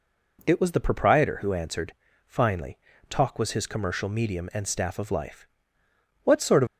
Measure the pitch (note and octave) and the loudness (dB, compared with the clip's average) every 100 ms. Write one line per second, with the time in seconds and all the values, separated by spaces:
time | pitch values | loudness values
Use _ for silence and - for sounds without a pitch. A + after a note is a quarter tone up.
0 | _ _ _ _ - F3+ F3+ - - G#2+ | _ _ _ _ -2 0 0 0 -2 2
1 | G2+ C#3 A2+ - G2+ F2+ D#2+ - D#2+ - | 4 6 4 -2 -2 -2 -4 -6 -8 -12
2 | _ _ _ - A#2 F#2 C2+ - _ _ | _ _ _ 0 0 0 -8 -14 _ _
3 | _ - C3 - A2 A2+ - A2+ F#2 - | _ 0 0 0 -4 -4 -6 -4 -4 -4
4 | G2 A2 A2+ F2 F2+ G#2+ G2 - F2+ - | -4 -2 -2 -4 -6 -8 -6 -4 -4 -4
5 | - F2+ C#2+ - - _ _ _ _ _ | -4 -4 -4 -14 -20 _ _ _ _ _
6 | _ _ - D4+ - F3 B2 | _ _ 2 2 6 4 4